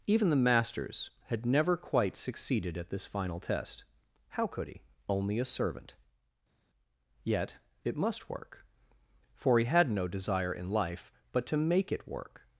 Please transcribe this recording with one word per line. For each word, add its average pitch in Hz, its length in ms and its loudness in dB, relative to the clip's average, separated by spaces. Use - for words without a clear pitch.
Even 214 220 4
The 156 60 4
Masters 120 760 2
had 117 200 -4
never 156 320 4
quite 110 400 2
succeeded 92 600 -2
at 85 120 -6
this 95 160 -4
final 92 340 -4
test, - 460 -6
how 233 180 -2
could 80 200 -6
he, - 160 -16
only 101 300 0
a 123 80 0
servant? 90 500 -4
Yet 101 360 -2
it - 120 -2
must 202 340 -4
work - 320 -10
for 120 260 4
he 117 60 4
had 156 240 4
no 95 180 0
desire 92 460 -2
in 90 160 -6
life 98 420 -2
but 123 120 0
to 151 120 -2
make 170 340 0
it - 160 -4
work. - 400 -10